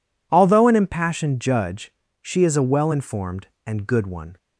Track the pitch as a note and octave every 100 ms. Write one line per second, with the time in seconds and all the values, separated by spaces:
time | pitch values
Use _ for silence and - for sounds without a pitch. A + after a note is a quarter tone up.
0 | _ _ _ E3 F#3+ G#3+ A#3+ A3 G3 E3+
1 | E3+ D#3 D3+ C3 B2+ B2 F#2 G2 - _
2 | _ _ - F#3 F3 D3 B2+ C#3+ D#3 D3
3 | - G#2 F#2 F#2 - _ - A2 G2+ A#2+
4 | G2 F2 D#2+ F#2 _